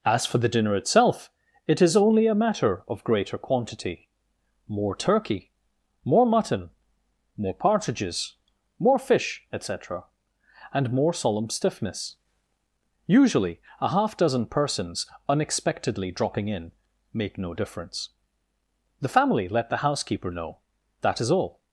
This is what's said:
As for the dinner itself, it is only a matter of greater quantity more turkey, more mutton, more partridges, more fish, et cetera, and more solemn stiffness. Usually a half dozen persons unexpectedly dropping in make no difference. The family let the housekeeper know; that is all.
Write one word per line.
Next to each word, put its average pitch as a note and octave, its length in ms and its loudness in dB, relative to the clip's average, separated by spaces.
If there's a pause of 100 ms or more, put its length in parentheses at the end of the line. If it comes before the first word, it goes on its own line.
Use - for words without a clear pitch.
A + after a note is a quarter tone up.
As A2+ 200 2
for - 140 0
the A#2 100 2
dinner G#2+ 260 2
itself, G#3 540 2 (380)
it D#3 140 2
is E3+ 140 6
only A3 300 6
a A3 100 2
matter G#3 520 0
of A2 160 -6
greater G#2 340 0
quantity A2+ 720 -6 (600)
more G2+ 280 -4
turkey, G3 560 -2 (540)
more F#3 200 4
mutton, E3 440 0 (680)
more F#2+ 160 -2
partridges, C3 800 -2 (440)
more B3+ 200 4
fish, - 520 -2
et - 120 -8
cetera, F2+ 400 -8 (680)
and C3 220 -2
more C#3+ 180 2
solemn G#2+ 380 -2
stiffness. - 680 -6 (920)
Usually D#3+ 540 4 (200)
a B2+ 80 0
half G3+ 260 0
dozen C3+ 300 2
persons G#2 640 -4 (200)
unexpectedly C3 840 -2
dropping G#2 380 -4
in E2+ 240 -8 (420)
make G#2 240 -4
no F2 160 -6
difference. - 540 -8 (920)
The C3 80 -4
family D#3+ 400 2
let A#2 220 -2
the A#2+ 60 -2
housekeeper C3+ 520 -4
know; E2+ 300 -8 (420)
that - 180 0
is A#2+ 120 -2
all. D#3+ 300 -2 (120)